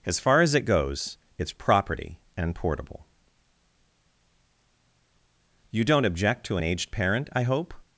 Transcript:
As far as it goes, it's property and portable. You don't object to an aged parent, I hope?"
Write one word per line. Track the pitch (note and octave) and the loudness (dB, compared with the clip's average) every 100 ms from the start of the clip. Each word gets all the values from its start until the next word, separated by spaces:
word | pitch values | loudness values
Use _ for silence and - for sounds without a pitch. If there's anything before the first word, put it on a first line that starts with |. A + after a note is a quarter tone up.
As | - F2+ | -6 -2
far | C3 C#3+ | 4 4
as | E3+ | 4
it | C#3+ | 2
goes, | - F2+ C#2 C#2 - - _ - | 2 2 2 -4 -10 -14 _ -8
it's | F2 | -8
property | - - G2+ - E2 - E2 _ | -4 2 2 2 -8 -8 -16 _
and | - E2+ | -4 -4
portable. | E2+ F2+ D2 C#2 - - _ _ _ _ _ _ _ _ _ _ _ _ _ _ _ _ _ _ _ _ _ _ _ _ _ _ | -2 -4 -4 -8 -16 -20 _ _ _ _ _ _ _ _ _ _ _ _ _ _ _ _ _ _ _ _ _ _ _ _ _ _
You | G#2+ | -2
don't | A#2 D3 | 2 4
object | A#2 E2+ G#2 B2 - | 2 0 0 0 -4
to | |
an | F#2+ | -2
aged | E2 F2+ - | 0 -2 -4
parent, | - F#2 A2 D3 | -2 0 -2 -2
I | B2+ | -2
hope?" | B2 C3+ E3+ - - | 0 -2 -4 -14 -18